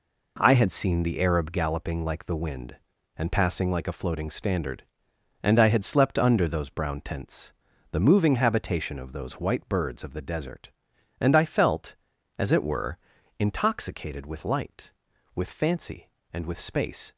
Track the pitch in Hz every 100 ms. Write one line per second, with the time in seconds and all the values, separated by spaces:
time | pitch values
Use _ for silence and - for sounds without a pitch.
0 | _ _ _ - 113 127 101 - 98 85
1 | 85 - 92 87 78 92 80 80 - 82
2 | 80 78 - 82 82 65 58 - _ _
3 | _ - 82 - 90 - 92 87 80 -
4 | 90 78 78 - 101 92 73 64 _ _
5 | _ _ _ _ - 113 110 110 - 143
6 | 135 - 123 113 85 78 71 - 76 71
7 | - 71 67 - - _ _ _ _ 82
8 | 107 196 160 123 123 107 - 85 - 69
9 | 65 71 65 - 90 123 _ 95 73 62
10 | 73 76 71 82 67 - - _ _ _
11 | _ _ 127 156 165 - 156 78 - -
12 | _ _ _ - 101 160 73 65 55 82
13 | _ _ _ _ 104 - 214 220 - -
14 | 80 69 71 78 90 143 - - - _
15 | _ _ _ - 90 - 156 175 - -
16 | _ _ _ 85 85 85 - 147 98 -
17 | -